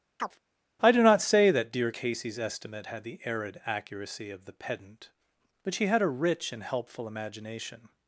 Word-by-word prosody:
I 225 - +10
do 240 -1 +5
not 215 -2 +9
say 205 -2 +7
that 115 -9 0
dear 120 -1 -1
Casey's 120 -1 -5
estimate 105 -1 -7
had 115 -1 -10
the 115 +1 -12
arid 110 -4 -6
accuracy 105 +1 -7
of 95 -1 -14
the - - -17
pedant, 100 +3 -11 0.5
but 190 - -4
she 210 +2 +1
had 225 +2 +3
a 195 - +4
rich 165 +3 -1
and 115 -3 -11
helpful 120 -2 -6
imagination. 110 +1 -10
115 Hz, 170 wpm, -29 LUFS, 110-170 Hz, 0.5 s, I